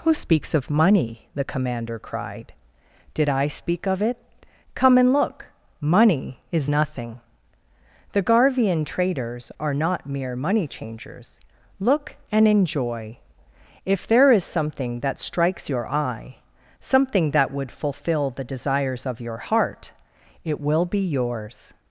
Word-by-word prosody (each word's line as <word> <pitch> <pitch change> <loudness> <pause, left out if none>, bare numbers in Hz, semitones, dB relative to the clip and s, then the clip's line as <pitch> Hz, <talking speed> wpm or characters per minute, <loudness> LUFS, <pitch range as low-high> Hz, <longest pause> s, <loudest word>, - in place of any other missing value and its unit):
"Who 325 -1 +4
speaks 160 - +1
of 145 -1 -1
money?" 155 - +2
the 140 - -1
commander 125 -5 -4
cried. - - -8 0.6
"Did 150 -2 +1
I 135 0 +1
speak 170 +4 -3
of 190 0 0
it? 235 +3 0 0.6
Come 260 -1 +6
and 250 0 +6
look! 285 - -1 0.3
Money 160 - +3
is 150 -4 0
nothing. 130 -6 -2 0.9
The 200 - +2
Garvian 230 - +3
traders 125 -10 -3
are 150 -1 -2
not 160 +2 -1
mere 135 -3 -5
money 170 - 0
changers. 115 +2 -12 0.4
Look 280 +8 +1 0.2
and 215 +1 +5
enjoy; 125 - 0 0.7
if 195 -1 -1
there 260 +4 +7
is 205 -8 +5
something 140 -7 -3
that 135 +2 -2
strikes 175 +2 -1
your 125 -5 -2
eye, 130 -3 -4 0.4
something 255 - +2
that 140 -2 +3
would 135 -2 -5
fulfill 145 0 -2
the 130 +1 -8
desires 135 0 -2
of 125 -3 -4
your 115 -1 -7
heart, 225 - -1 0.5
it 155 -2 -3
will 155 +4 +2
be 200 +3 -1
yours." 120 - -4
150 Hz, 135 wpm, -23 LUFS, 130-190 Hz, 0.9 s, there